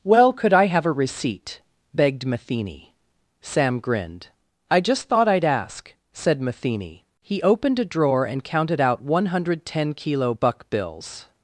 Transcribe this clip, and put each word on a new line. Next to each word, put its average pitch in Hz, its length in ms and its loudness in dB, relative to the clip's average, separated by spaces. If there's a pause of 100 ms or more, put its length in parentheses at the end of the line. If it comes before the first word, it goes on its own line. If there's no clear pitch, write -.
"Well 240 300 6
could 226 180 0
I 190 140 6
have 170 220 0
a 143 120 0
receipt?" - 640 -4 (320)
begged 139 320 0
Matheny. 117 720 -6 (440)
Sam 127 400 0
grinned. 92 500 -6 (420)
"I 180 100 4
just 233 260 -4
thought 226 200 2
I'd 185 180 2
ask," 123 480 -4 (180)
said 143 300 -2
Matheny. 110 640 -6 (160)
He - 220 -6
opened 233 340 2
a 240 80 -2
drawer 139 400 0
and 131 180 -8
counted 160 380 -2
out 123 220 0
one 165 240 0
hundred 175 360 -4
ten 151 300 -4
kilo 135 400 -2
buck - 380 -2
bills. 87 560 -6 (180)